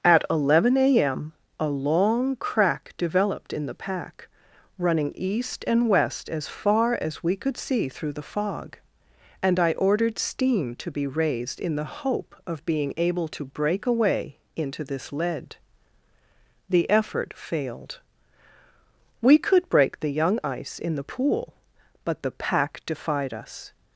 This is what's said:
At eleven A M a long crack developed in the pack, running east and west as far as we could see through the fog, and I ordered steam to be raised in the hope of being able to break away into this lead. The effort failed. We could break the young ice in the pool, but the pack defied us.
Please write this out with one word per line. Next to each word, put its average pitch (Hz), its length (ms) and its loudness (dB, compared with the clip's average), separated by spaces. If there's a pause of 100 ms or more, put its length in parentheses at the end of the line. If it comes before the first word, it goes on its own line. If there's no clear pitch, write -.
At 170 280 8
eleven 165 460 4
A 269 220 4
M 147 340 -2 (260)
a 156 100 0
long 196 680 2
crack - 640 0
developed 175 560 -2
in 151 140 -4
the 123 80 -6
pack, - 540 -8 (500)
running 165 340 2
east 202 540 -4
and 233 200 2
west 151 400 2
as 156 200 -4
far 226 480 0
as - 280 -6
we 175 120 2
could 262 200 -4
see 226 320 -2
through 147 260 -6
the 147 100 -8
fog, 180 560 -6 (600)
and 185 180 4
I 170 140 4
ordered 208 460 2
steam 190 560 0
to - 160 -8
be 143 160 -2
raised 139 520 -2
in 160 180 -2
the 147 140 -4
hope - 440 -4 (120)
of 165 200 -6
being 151 320 0
able 170 300 0
to - 160 -8
break 151 420 -2
away 196 500 0 (180)
into 143 300 -4
this 135 280 -6
lead. 151 440 -4 (1120)
The 175 220 2
effort 208 420 0
failed. 135 680 -8 (1200)
We 285 160 8
could 359 280 2
break - 340 4
the 151 100 -2
young 165 320 0
ice 135 360 -6
in 165 160 -4
the 143 100 -4
pool, 247 520 -2 (480)
but 160 160 -4
the 131 120 -4
pack - 520 -2
defied 143 480 -4
us. - 400 -14 (220)